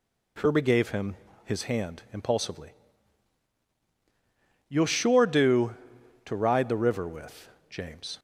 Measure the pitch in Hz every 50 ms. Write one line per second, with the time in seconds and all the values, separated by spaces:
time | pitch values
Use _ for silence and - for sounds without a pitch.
0 | _ _ _ _ _ _ _ - - 151 151 151 139 127 120 120 113 - - 101
1 | 98 101 92 - - - - _ _ - 107 92 - - 120 113 101 85 85 -
2 | - - - 101 - - 117 110 - - 85 76 73 - - _ _ _ _ _
3 | _ _ _ _ _ _ _ _ _ _ _ _ _ _ _ _ _ _ _ _
4 | _ _ _ _ _ _ _ _ _ _ _ _ _ _ 139 151 160 151 - -
5 | - 240 247 247 240 190 147 147 139 131 127 120 120 110 110 - - - - -
6 | - - _ _ _ - 113 98 110 113 123 131 131 117 117 107 113 120 110 95
7 | 90 85 82 78 78 78 - - - - _ _ _ _ - - 90 80 78 85
8 | - - - -